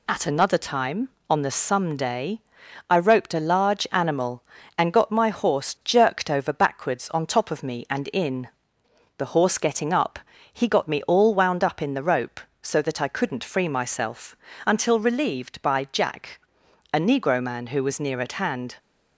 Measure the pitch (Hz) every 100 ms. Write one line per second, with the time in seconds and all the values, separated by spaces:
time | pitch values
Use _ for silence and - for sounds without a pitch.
0 | - 196 - 147 190 175 - 139 131 180
1 | 262 _ _ 151 139 - - 196 180 143
2 | 127 123 147 220 _ _ - - - 175
3 | 180 226 - 160 156 185 196 202 - 190
4 | 170 143 123 123 _ - - - 170 165
5 | - 220 226 180 196 139 - - - 240
6 | 226 - - 143 147 143 190 - - 127
7 | - 165 160 - - 151 135 120 - 139
8 | 139 190 156 131 127 _ _ _ _ _
9 | _ - 135 165 180 - 156 - 151 175
10 | - - _ - - - 233 208 - 147
11 | - 180 214 196 185 180 180 - 147 139
12 | 151 151 - - - _ - 160 151 -
13 | 139 - 240 123 - 190 175 131 123 -
14 | 113 117 - - - - - 214 - 226
15 | 226 247 285 131 123 - 147 135 139 -
16 | 170 - - - _ _ _ _ _ 156
17 | 180 269 147 127 123 120 123 143 135 139
18 | 147 127 123 - 151 127 123 - _ _
19 | _